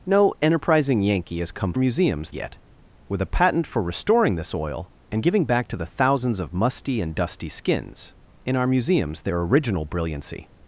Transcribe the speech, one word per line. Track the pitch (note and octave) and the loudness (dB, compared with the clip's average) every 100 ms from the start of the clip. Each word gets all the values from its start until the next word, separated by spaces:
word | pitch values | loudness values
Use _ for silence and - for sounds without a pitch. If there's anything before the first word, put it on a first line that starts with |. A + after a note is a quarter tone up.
No | - G3 G3+ - | 2 4 4 4
enterprising | D#3 E3 - D#3 C3+ A#2 | 2 2 4 2 4 2
Yankee | G2 G2 E2+ E2+ | 2 0 -2 -4
has | E2+ | -4
come | - G2 F2 | -2 -2 0
museums | C3 B2 F3 D2+ D#2+ | 0 2 2 0 -6
yet | - - - - - - - - | -8 -10 -12 -20 -20 -20 -20 -6
with | G2+ | -4
a | F#3 | 0
patent | - F3+ F3 D#3 | 4 4 2 0
for | A#2+ | -2
restoring | F2 - - A#3 F#3+ | -2 -4 2 4 4
this | F2 E2 | 0 -2
oil | E2 D#2 C2 F#2 - - | -4 -4 -6 -10 -18 -6
and | A2 | 0
giving | C#3 G3+ | 2 2
back | B2+ A#2+ A#2+ | 2 0 0
to | E2+ | -6
the | E2 | -6
thousands | - C3 C#3 B2 F#2+ | 0 2 2 0 -2
of | D#2 | -2
musty | F2+ A#2 - - A#2+ | 0 0 0 -4 -2
and | E2 | -2
dusty | D#2+ F2 - D#2 | -2 -4 -4 -8
skins | - - A#2+ G1+ - - - - - | -4 -2 -2 -4 -14 -18 -20 -20 -12
in | - C3 | -4 0
our | B2+ | 2
museums | C3 B2 F3 D2+ D#2 | 0 2 0 0 -4
their | G2 F2 | -4 -2
original | F2 C3+ B2 F2+ | 2 2 2 -2
brilliancy. | D2+ F2 E2 D2+ - - - - | -2 -2 -2 -4 -8 -10 -14 -20